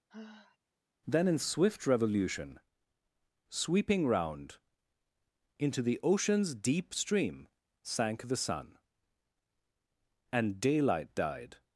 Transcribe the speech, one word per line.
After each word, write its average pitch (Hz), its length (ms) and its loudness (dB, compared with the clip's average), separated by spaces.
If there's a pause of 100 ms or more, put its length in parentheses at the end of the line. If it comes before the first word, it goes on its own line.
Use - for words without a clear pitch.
(1080)
Then 160 220 2
in 160 100 2
swift - 480 0
revolution 104 720 0 (880)
sweeping 190 580 2
round 78 520 0 (1000)
Into 139 240 0
the 120 200 0
Ocean's 196 520 2
deep 139 400 -2
stream 120 540 -2 (340)
sank 113 400 -4
the 123 160 -4
sun, 73 420 -6 (1500)
And 107 280 0
daylight 127 540 0
died. 71 420 -4 (200)